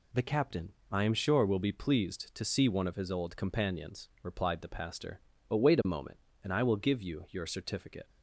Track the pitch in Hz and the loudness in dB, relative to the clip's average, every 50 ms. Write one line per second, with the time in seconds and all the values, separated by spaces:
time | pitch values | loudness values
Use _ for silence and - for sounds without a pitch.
0 | _ _ - 123 123 - 147 151 135 - - 87 82 95 - _ _ - 98 98 | _ _ -2 -2 0 2 0 0 0 0 -4 -6 -6 -8 -14 _ _ -4 0 2
1 | 104 107 110 - - - 151 143 110 95 98 92 95 101 98 - - - 143 120 | 2 4 2 2 4 4 6 6 6 4 4 2 2 0 -2 -2 0 2 2 2
2 | 98 87 - - - - _ - 113 - - - 135 123 92 95 92 90 87 98 | 2 0 -4 -10 -12 -14 _ -8 -6 -2 2 4 4 4 4 2 0 0 -2 -4
3 | 95 90 95 90 87 85 - - 98 92 - 113 104 98 92 80 73 - - - | -4 -2 -2 -4 -4 -4 -4 -4 -4 -2 0 0 0 0 -2 -4 -8 -10 -12 -14
4 | - _ _ _ - 90 - - 92 87 85 80 - 82 - - 85 85 - - | -18 _ _ _ -12 -10 -6 -2 -2 -2 -2 -4 -6 -10 -8 -8 -8 -8 -8 -10
5 | - 85 - - _ - _ _ _ _ 113 107 120 147 170 135 104 92 85 73 | -10 -12 -12 -14 _ -20 _ _ _ _ 0 4 6 6 6 6 4 2 0 -2
6 | 71 - - - _ _ _ _ - 95 92 104 127 123 110 101 - 135 139 120 | -6 -10 -16 -18 _ _ _ _ -6 -2 0 2 4 2 2 2 2 0 0 0
7 | 98 90 80 78 82 - - 95 82 - - 98 - - - 90 - - - 85 | -2 -6 -6 -8 -10 -10 -8 -8 -6 -4 -6 -8 -6 -6 -6 -6 -8 -12 -16 -16
8 | 82 _ _ _ | -16 _ _ _